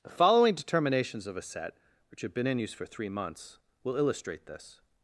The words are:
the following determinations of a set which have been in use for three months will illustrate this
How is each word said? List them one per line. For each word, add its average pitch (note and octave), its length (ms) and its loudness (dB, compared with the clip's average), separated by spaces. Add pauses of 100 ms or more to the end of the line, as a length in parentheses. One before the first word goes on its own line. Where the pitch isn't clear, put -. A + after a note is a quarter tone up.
the - 60 -16
following A3 460 6
determinations C3 720 0
of F#2 100 -8
a F#2 60 -8
set E2 320 -10 (340)
which - 120 -16
have G#2+ 120 -8
been B2 140 0
in C3 100 0
use A2 160 -4
for - 140 -10
three G#2 240 -8
months F#2+ 500 -8 (240)
will B2+ 140 -2
illustrate A#2 480 -2
this - 340 -18 (240)